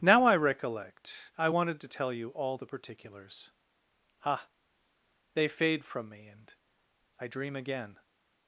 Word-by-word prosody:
Now 200 Hz, +7 st, +11 dB
I 235 Hz, -4 st, +9 dB
recollect 135 Hz, -, -2 dB
I 160 Hz, 0 st, +4 dB
wanted 170 Hz, -1 st, +2 dB
to -, -, -11 dB
tell 130 Hz, -3 st, -2 dB
you 115 Hz, -1 st, -6 dB
all 130 Hz, -1 st, -3 dB
the -, -, -10 dB
particulars. 110 Hz, -6 st, -12 dB, 0.7 s
Ha! -, -, -2 dB, 0.8 s
they 155 Hz, -1 st, +3 dB
fade 160 Hz, -1 st, +2 dB
from 120 Hz, -3 st, -7 dB
me, 105 Hz, 0 st, -19 dB
and 105 Hz, +1 st, -23 dB, 0.7 s
I 125 Hz, -, -7 dB
dream 135 Hz, +3 st, -6 dB
again! 125 Hz, -7 st, -6 dB
135 Hz, 140 wpm, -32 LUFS, 115-155 Hz, 0.8 s, Now